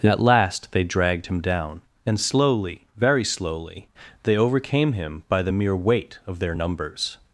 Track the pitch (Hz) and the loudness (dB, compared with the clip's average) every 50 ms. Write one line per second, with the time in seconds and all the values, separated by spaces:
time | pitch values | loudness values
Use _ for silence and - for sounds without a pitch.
0 | - 107 104 - 117 120 123 117 101 92 - - - - - 98 92 87 - 95 | 6 4 4 6 4 6 6 6 4 2 -2 -10 -14 -4 -2 -2 -2 0 0 0
1 | 90 87 90 85 - - 95 87 82 90 90 87 78 76 78 90 _ _ _ _ | 0 0 0 -2 -4 -6 -6 -4 -2 -2 -2 -2 -4 -8 -10 -16 _ _ _ _
2 | _ 117 107 104 - - - 135 143 139 127 110 98 90 85 - _ _ _ 104 | _ -4 -2 -2 -2 -2 0 2 2 2 2 0 -2 -6 -8 -12 _ _ _ 0
3 | 117 127 143 131 107 - - - 95 82 80 80 82 82 87 85 - _ _ - | 2 2 2 2 0 -2 -4 -4 -4 -4 -4 -6 -8 -12 -14 -16 -20 _ _ -20
4 | - - - _ - 113 107 104 113 120 131 135 - - - 143 151 151 123 98 | -20 -20 -20 _ 0 2 4 4 4 4 2 0 -2 0 0 0 2 0 0 -2
5 | 82 78 78 80 - _ 101 92 92 92 95 101 101 98 95 92 90 107 120 110 | -4 -6 -8 -10 -4 _ 0 0 2 0 0 2 2 0 0 0 2 2 2 2
6 | - - - - _ - 92 87 95 85 85 82 82 87 90 78 78 76 78 - | -2 -8 -20 -16 _ -12 -6 -4 -4 -4 -2 -2 -2 -4 -4 -4 -6 -10 -8 -8
7 | - - - - _ _ | -10 -10 -10 -16 _ _